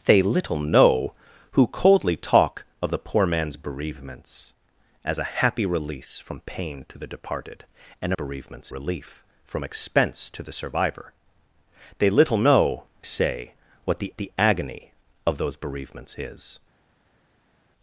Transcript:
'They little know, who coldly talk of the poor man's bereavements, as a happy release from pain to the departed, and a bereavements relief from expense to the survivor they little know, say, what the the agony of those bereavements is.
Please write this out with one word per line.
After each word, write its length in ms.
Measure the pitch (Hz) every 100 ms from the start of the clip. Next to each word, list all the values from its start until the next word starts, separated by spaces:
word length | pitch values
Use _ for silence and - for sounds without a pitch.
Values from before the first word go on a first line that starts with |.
'They 180 | - 104
little 360 | 95 156 - 80
know, 540 | 73 107 110 64 67 _ - - _
who 160 | - 123
coldly 480 | - 196 196 92
talk 500 | 82 - 110 78 - - _
of 80 | 82
the 80 | 80
poor 300 | - 107 92
man's 280 | 82 78
bereavements, 1000 | 73 - 67 78 71 67 62 - - - _ _ _ _ _
as 140 | - 78
a 200 | 73 -
happy 260 | 123 -
release 520 | 98 85 76 69 - -
from 220 | - 69
pain 440 | - - 85 69 -
to 100 | -
the 80 |
departed, 600 | 76 - - 71 - - - _ - -
and 100 | 95
a 60 |
bereavements 600 | 92 71 69 - 62 -
relief 560 | 67 69 85 - - _ _
from 200 | _ 80
expense 680 | 71 - - 143 101 - -
to 140 | -
the 100 | -
survivor 600 | - 71 78 90 - - _ _ _ _ _ _ _ - _
they 120 | 101
little 260 | 107 156 107
know, 480 | 127 123 76 64 - _
say, 540 | - - 80 62 62 _ _ _
what 160 | - 87
the 120 | 98 -
the 120 | 101 -
agony 540 | 107 85 69 58 - _ _ _ -
of 120 | 73
those 180 | 76 69
bereavements 600 | 76 69 67 - - -
is. 440 | 67 - - - _ _ _ _ _ _ _ _ _ _ _ _